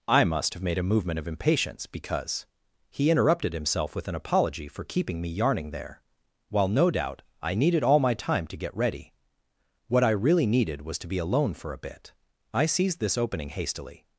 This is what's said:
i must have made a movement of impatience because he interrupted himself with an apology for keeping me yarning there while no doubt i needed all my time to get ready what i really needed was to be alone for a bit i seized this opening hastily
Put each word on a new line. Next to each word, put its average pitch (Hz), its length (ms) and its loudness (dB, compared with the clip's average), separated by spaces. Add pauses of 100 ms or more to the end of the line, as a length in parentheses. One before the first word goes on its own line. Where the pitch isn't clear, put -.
i 127 160 6
must 82 320 0
have 87 80 -6
made 87 160 0
a 90 120 0
movement 87 280 0
of 80 80 -6
impatience - 580 -2
because - 640 -6 (420)
he 147 220 2
interrupted 139 420 2
himself 78 420 -2
with 85 120 -4
an 87 80 -4
apology 82 520 -2
for - 160 -10
keeping 87 380 -4
me 85 80 -4
yarning 90 400 -2
there 73 320 -10 (480)
while 101 180 2
no 131 220 4
doubt 71 320 -2 (200)
i 85 120 -2
needed 143 300 2
all 139 160 6
my 127 160 2
time 110 320 -2
to - 100 -10
get 80 180 -6
ready 95 380 -2 (760)
what 123 160 4
i 117 60 4
really 127 360 4
needed 95 360 2
was 78 180 -6
to - 80 -10
be 90 100 -2
alone 98 360 0
for - 180 -8
a 67 120 -12
bit - 280 -14 (420)
i 127 120 2
seized 180 340 -2
this 104 180 -2
opening 87 320 -2
hastily 76 560 -8 (120)